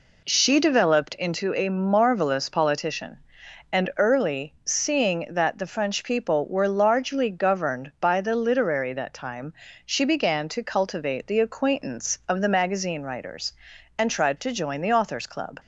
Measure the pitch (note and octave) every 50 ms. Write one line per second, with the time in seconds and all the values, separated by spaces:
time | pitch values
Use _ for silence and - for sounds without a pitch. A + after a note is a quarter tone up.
0 | _ _ _ _ _ - - - - - C4+ D4+ D4+ D#4+ C4 A#3+ G3 D#3+ D#3 D3+
1 | D3+ - - - F3+ F3+ E3 - G3 F#3+ - - F#3+ F#3+ F#3+ F#3 F#3+ G3 G3+ G#3
2 | A#3 B3 B3+ G3+ D#3+ C#3+ C3+ C3+ C3+ - - E3 D#3 D3+ D3 - - D#3+ - -
3 | - - - - - - - - - - - - - _ - F#3 F#3 - - -
4 | G3+ A3 C4 C#4 A3+ D#3+ C#3+ C3+ C#3 - _ _ _ - - - - - D4 C#4+
5 | A#3+ G3 F3 E3+ - - F3 F3 E3 D3+ - - F#3+ F3 - A3 G#3 G3+ G3+ -
6 | - - A#3+ A#3+ A#3+ - D#3+ D3 C#3+ - F#3 F#3+ G3 G3+ G3 G3 G#3 G#3+ A3+ C4
7 | C4 - C#4 C4+ B3+ A3 F#3 E3+ G3 F#3+ G3 F#3 E3+ C#3+ B2+ B2 C3 C#3+ _ _
8 | - F3 F3 F#3+ F#3+ A3 A3+ A#3 A3+ A#3 B3 C4 A#3 E3+ D3+ C3+ C3 B2+ C3 C3+
9 | B2 - - - - B2+ B2 A#2+ C3 D3+ - - - - - - _ - - -
10 | C#4 C4 D#4+ D4 - F3+ D#3 D3+ D3+ D#3 - A#3+ A#3 - - G3+ F#3+ F#3+ - E3
11 | D3 C#3+ C3 B2 - - G3+ A3 A3+ A3+ - - C4+ C4+ C#4 - - C#3 B2 A#2+
12 | - - - - _ - A3 F#3+ G3+ G#3 G3 F#3 F3+ F3+ G3 G3 F#3+ F3+ E3+ D3+
13 | C#3 C3+ B2+ A#2 - - - - - - - _ - - - - - _ _ -
14 | A3+ A3+ - - D#3 C#3 C#3+ _ - C4 B3 G3+ D#3+ C#3+ C#3 C#3+ E3 G#3 C#3 -
15 | - - C3+ A#2 - - - - G2 - - - _